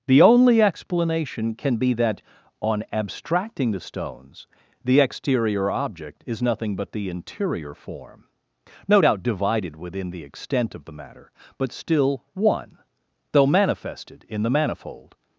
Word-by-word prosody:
The 130 +1 +8
only 245 -1 +8
explanation 165 - 0
can 125 0 -1
be 125 +2 +2
that, 115 -3 -1 0.4
on 110 -1 -1
abstracting 135 - -2
the 95 - -4
stones, 65 -5 -10 0.4
the 130 +3 +5
exterior 115 -7 +1
object 85 -7 -6
is 115 0 -6
nothing 115 -4 -1
but 100 +1 -6
the 105 -3 -5
interior 90 - -5
form, - - -14 0.6
no 205 0 +7
doubt 100 - +3
divided 100 -6 -1
within 90 +3 -7
the 85 -3 -9
extent 120 - -3
of - - -14
the 80 - -14
matter, 75 -4 -16 0.3
but 135 -3 -3
still 140 -5 0
one, 210 +3 0 0.6
though 140 -2 +6
manifested 190 +6 -1
in 105 0 -3
the 115 - 0
manifold? 150 +3 -3
115 Hz, 140 wpm, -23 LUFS, 100-145 Hz, 0.6 s, The